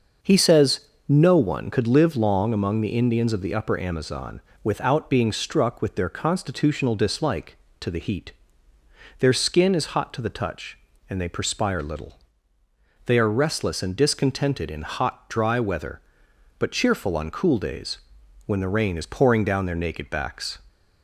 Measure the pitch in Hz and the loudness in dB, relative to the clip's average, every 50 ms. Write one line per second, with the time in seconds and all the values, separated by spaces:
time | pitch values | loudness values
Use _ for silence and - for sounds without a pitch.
0 | _ _ _ _ _ - 196 180 - - 170 151 143 131 - - _ _ _ _ | _ _ _ _ _ 4 4 6 8 8 8 8 8 6 2 -4 _ _ _ _
1 | _ - 143 147 156 180 180 165 113 90 78 57 55 - - 131 120 113 123 147 | _ 4 6 6 8 8 6 4 4 2 -2 -4 -6 -2 -2 0 0 4 4 6
2 | 160 170 151 120 107 104 101 95 98 117 117 104 98 98 107 110 107 104 110 120 | 4 4 2 0 2 2 2 2 0 0 0 0 0 0 0 0 -2 0 0 0
3 | 123 123 113 117 117 117 110 98 95 90 90 110 - - 104 - 87 90 85 80 | 2 2 2 2 0 0 0 -2 -2 -4 -4 -4 -2 -2 -4 -2 -2 -4 -4 -6
4 | 76 - 82 67 65 55 55 - _ _ _ _ - 110 101 - - 127 143 156 | -6 -8 -8 -10 -10 -10 -12 -16 _ _ _ _ -4 -4 -2 0 0 0 0 0
5 | - - 139 127 117 110 - - - - - 165 120 117 - - - 101 - - | 0 0 2 2 2 0 -2 -4 -8 -2 0 0 0 0 -2 -4 -6 -4 -2 -4
6 | 92 85 - - - 156 180 190 - - 123 - - 147 147 - 147 123 113 101 | -4 -4 -6 -4 -2 -2 -2 -2 -6 -10 -6 -2 0 0 0 0 -2 -2 0 0
7 | 107 98 - - 156 147 107 76 - - - _ _ _ _ _ - 98 85 82 | 0 -2 0 -2 -2 -4 -4 -4 -8 -12 -20 _ _ _ _ _ -10 -6 -6 -6
8 | - - 104 82 - - - _ _ _ _ _ _ _ _ _ _ _ _ _ | -4 -4 -6 -6 -8 -14 -20 _ _ _ _ _ _ _ _ _ _ _ _ _
9 | - - - - - 127 123 - - - - 175 175 190 196 160 - - - 151 | -20 -20 -6 2 2 2 2 2 -2 0 2 2 2 4 2 0 -2 -2 -4 -4
10 | - - - - 113 98 - - - 82 - - - - - _ _ _ _ _ | -4 -4 -10 -8 -8 -8 -6 -4 -6 -6 -6 -10 -16 -18 -20 _ _ _ _ _
11 | _ _ 101 92 87 87 - - 95 - - - 110 101 95 85 73 76 78 - | _ _ -6 -4 -4 -4 -6 -6 -6 -6 -4 -2 -2 -2 -2 -4 -6 -6 -8 -10
12 | 60 - - _ _ _ _ _ _ _ _ _ _ _ _ _ _ _ _ _ | -12 -14 -18 _ _ _ _ _ _ _ _ _ _ _ _ _ _ _ _ _
13 | _ - 120 120 113 107 104 120 147 160 - - - 98 - - - 92 92 - | _ 2 2 4 4 2 2 0 0 -2 -2 -4 -4 -4 -4 -4 -6 -6 0 2
14 | 139 151 - - 143 135 135 - 147 143 135 - 82 - 78 76 78 - - - | 2 0 2 0 -2 -2 0 0 -2 -2 -2 -2 -6 -8 -8 -10 -10 -10 -4 -2
15 | 127 120 - - _ _ - 113 110 110 117 123 117 101 87 78 80 67 - - | -2 -2 -2 -6 _ _ -2 0 0 0 0 0 0 -2 -4 -4 -6 -10 -12 -14
16 | _ _ _ _ _ _ _ _ _ _ _ _ - - - - - 247 226 - | _ _ _ _ _ _ _ _ _ _ _ _ -4 -4 -2 0 2 2 2 0
17 | - 101 85 78 78 78 - - - 180 139 101 90 69 65 64 - - - - | 0 -2 -2 -2 -4 -4 -6 -2 0 2 2 2 -2 -6 -8 -8 -10 -12 -12 -12
18 | _ _ - - - _ - - - - 104 98 95 92 98 110 110 98 87 80 | _ _ -20 -20 -20 _ -20 -16 -6 -4 -2 -2 -2 -2 0 0 0 0 -2 -4
19 | 78 - - - 139 127 117 110 104 101 98 98 95 90 87 85 87 82 78 - | -8 -10 0 2 4 4 4 4 2 0 0 -2 -2 -2 -2 -4 -4 -4 -6 -8
20 | 76 - - 76 65 60 - - - - - - - - _ _ _ _ _ _ | -10 -8 -6 -6 -6 -8 -10 -12 -12 -12 -12 -14 -20 -20 _ _ _ _ _ _